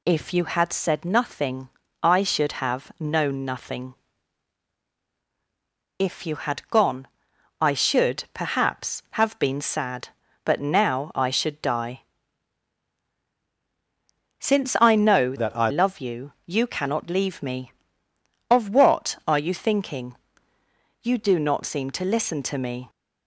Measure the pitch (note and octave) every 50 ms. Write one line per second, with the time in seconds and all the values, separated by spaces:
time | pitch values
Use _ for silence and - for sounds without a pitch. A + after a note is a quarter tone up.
0 | _ - E3+ D3+ - - - F3 E3+ - - F3 E3+ - - - - F3 D3+ D3+
1 | - F3 F#3+ A#3 B3 - - - D3 C3 B2+ C3 C3 - _ _ _ _ _ _
2 | - E3 F3+ F#3+ G3 - - - D3 D3 - - C3+ B2+ B2 C3+ - - - _
3 | D#3+ D3+ D#3 D#3+ D3+ C#3+ C#3 C3+ C3+ C3+ C3 B2+ - - B2+ B2 B2+ C3 B2+ _
4 | _ _ _ _ _ _ _ _ _ _ _ _ _ _ _ _ _ _ _ _
5 | _ _ _ _ _ _ _ _ _ _ _ _ _ _ _ _ _ _ _ _
6 | G3 F3+ - - - E3 D3+ - - D3+ C#3+ - - _ - A3+ G3 C#3+ B2+ C3
7 | C3+ _ _ _ _ _ _ _ _ _ _ _ D#3+ D3 C#3+ - - - - C4+
8 | E3+ B2 C3+ - - _ _ - - - - - - - - _ - - - -
9 | _ _ - - A3 G#3+ - _ C#3+ C3+ C3+ C#3+ C#3+ - - D#3 C3+ B2+ B2+ B2
10 | - - _ _ _ _ _ _ _ - D3 - C#3+ C#3+ D#3+ G3 G#3+ E3 C3 C3
11 | C#3+ E3 - C3+ C3 B2+ C3 - - D#3+ C#3+ _ - C#3+ B2 A#2 A#2 A#2+ C3 -
12 | _ _ _ _ _ _ _ _ _ _ _ _ _ _ _ _ _ _ _ _
13 | _ _ _ _ _ _ _ _ _ _ _ _ _ _ _ _ _ _ _ _
14 | _ _ _ _ _ _ _ _ - - C4+ C#4+ C4 B3+ - - A#3 A3+ A3 G#3+
15 | G#3 G#3+ G3+ D3+ B2+ B2+ C3 - A#2 G#2+ - A#2 A#2 A2+ C#3 D#3 F#3 G3 F#3 -
16 | C3+ A#2+ A#2 A#2+ C3 C#3+ _ _ _ - E3+ A3 A#3+ A#3 - - D3+ C#3 C#3+ D#3
17 | - E3 F3 F#3+ G3 F#3+ - - C#3+ C3 B2+ B2+ B2+ - _ _ _ _ _ _
18 | _ _ _ _ _ _ _ _ _ _ A#3+ B3 A3 G3+ G3+ C4+ C#4 E3+ B2+ -
19 | - - - - _ - D3+ D3 D3 E3 F3+ - - A3 G#3+ G#3 F#3 - D3+ C3
20 | B2 B2 B2 _ _ _ _ _ _ _ _ _ _ _ _ _ _ _ _ _
21 | _ A#3+ B3+ A3 - G#3 F#3 E3 D3+ D3 C#3+ - - - - D3 C3 C3+ - -
22 | F#3 F#3 G#3+ A3+ - - E3 D3 B2+ - - C3 B2+ B2 A#2+ B2 B2+ - _ _
23 | _ _ _ _ _